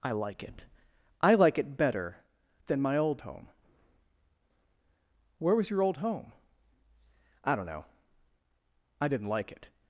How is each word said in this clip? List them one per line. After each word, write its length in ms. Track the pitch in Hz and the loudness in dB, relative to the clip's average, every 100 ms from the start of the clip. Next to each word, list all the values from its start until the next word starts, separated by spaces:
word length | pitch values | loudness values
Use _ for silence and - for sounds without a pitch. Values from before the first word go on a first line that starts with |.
"I 80 | 131 | -2
like 320 | 107 104 98 | -2 -4 -8
it; 220 | - - - - _ _ _ _ | -14 -14 -20 -20 _ _ _ _
I 120 | 175 | 4
like 240 | 214 170 151 | 8 6 6
it 180 | 139 135 | -4 0
better 420 | 147 107 87 - _ _ _ _ - | 0 0 -6 -10 _ _ _ _ -4
than 140 | 139 | -2
my 140 | 139 143 | 2 2
old 260 | 156 143 | 0 -2
home." 280 | - - - _ _ _ _ _ _ _ _ _ _ _ _ _ _ _ _ _ _ _ | -10 -16 -18 _ _ _ _ _ _ _ _ _ _ _ _ _ _ _ _ _ _ _
"Where 160 | 165 | 2
was 160 | 226 202 | 2 2
your 120 | 196 | 2
old 160 | 190 151 | 0 0
home?" 340 | 220 190 110 - _ _ _ _ _ _ _ _ _ _ | -4 -6 -10 -20 _ _ _ _ _ _ _ _ _ _
"I 120 | 143 123 | -2 -2
don't 100 | 87 | -4
know. 200 | 78 - _ _ _ _ _ _ _ _ _ _ _ | -10 -14 _ _ _ _ _ _ _ _ _ _ _
I 80 | 147 | -2
didn't 200 | 131 104 | -2 -2
like 240 | 107 98 | -2 -4
it." 180 | - - _ | -12 -20 _